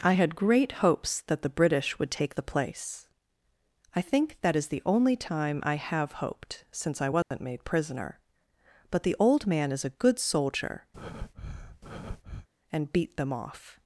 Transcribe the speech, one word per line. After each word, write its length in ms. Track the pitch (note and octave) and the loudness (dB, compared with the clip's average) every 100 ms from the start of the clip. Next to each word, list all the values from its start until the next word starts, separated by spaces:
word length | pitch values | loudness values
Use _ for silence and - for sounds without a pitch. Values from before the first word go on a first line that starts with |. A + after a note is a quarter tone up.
"I 100 | F3+ | 4
had 220 | F#3 E3 | 4 4
great 360 | E3 G3 A#3+ C#4 - | 2 4 4 2 4
hopes 380 | F#3 - - - - | 4 4 -2 -6 -2
that 160 | D#3 | -2
the 60 | C#3 | -2
British 500 | - E3 D3 - - | 4 4 4 0 -4
would 100 | C3 | -4
take 280 | - C#3+ - | -2 -2 -2
the 60 | |
place. 680 | - D3 C3 - - - - _ _ _ _ _ _ _ _ | -2 -2 -2 -6 -12 -14 -18 _ _ _ _ _ _ _ _
I 80 | F3+ | -4
think 360 | - C#4 D#4 - | 0 2 0 0
that 160 | F3+ D#3 | 0 0
is 120 | D3 | -2
the 140 | C#3+ - | -4 2
only 320 | G#3+ B3+ B3 | 4 4 2
time 440 | - D#3+ D3+ D3 - | -2 -2 -2 -2 -2
I 100 | D3 | -4
have 380 | - D#3+ D3 | -2 -2 -2
hoped, 500 | - - - - - _ | -4 -6 -6 -14 -16 _
since 300 | - E3 C#3 | -6 -6 -2
I 80 | C#3 | 0
wasn't 340 | D#3+ E3+ B2+ | 0 0 -6
made 220 | B2+ B2 | -6 -8
prisoner; 540 | - E3 D#3 C3 D#2+ - _ _ _ _ _ _ _ | -2 -2 -2 -6 -8 -12 _ _ _ _ _ _ _
but 100 | - | 0
the 140 | F3+ - | 0 4
old 300 | A3 C#4+ G#3 | 4 4 2
man 240 | D#3 C#3+ | 2 0
is 120 | C3+ | -2
a 60 | C#3 | -4
good 300 | _ B3 B3 | _ 4 4
soldier, 680 | - D#3 C#3 - - - _ - - - - - - - - - - - - - - - - _ _ | 0 0 0 -2 -6 -10 _ -16 -14 -10 -12 -10 -12 -12 -14 -18 -16 -14 -10 -12 -10 -12 -14 _ _
and 220 | D#3+ D3 | -6 0
beat 240 | F3+ E3 - | 0 0 -4
them 160 | C#3 | -4
off. 420 | B2 A2+ - - - | -4 -8 -14 -20 -20